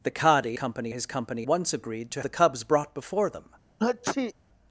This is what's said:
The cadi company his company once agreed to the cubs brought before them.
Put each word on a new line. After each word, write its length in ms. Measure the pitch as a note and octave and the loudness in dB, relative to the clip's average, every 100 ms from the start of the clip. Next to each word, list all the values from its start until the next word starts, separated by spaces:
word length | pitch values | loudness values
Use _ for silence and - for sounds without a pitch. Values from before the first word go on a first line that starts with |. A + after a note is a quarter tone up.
The 80 | C3+ | -6
cadi 460 | - D#3+ D3 A#2 | 2 6 6 2
company 420 | A#2 C3 A#2 A#2 | -4 -6 -6 -8
his 140 | A#2+ | -8
company 420 | - C3+ A#2 A#2 | -6 -6 -6 -6
once 280 | A#2 E3+ E3+ | 0 0 0
agreed 380 | D3 A2+ A2+ A#2 | -6 -6 -10 -8
to 100 | C#3 | -6
the 80 | C3+ | -6
cubs 360 | - E3+ B2+ | 4 4 4
brought 280 | A2 D3 D3 | 2 2 2
before 340 | - - F#3+ G3 | -12 -4 -2 -2
them. 220 | - - - _ _ A3+ B3 - - A#3+ - _ _ _ | -4 -18 -20 _ _ 0 0 -2 -2 -4 -8 _ _ _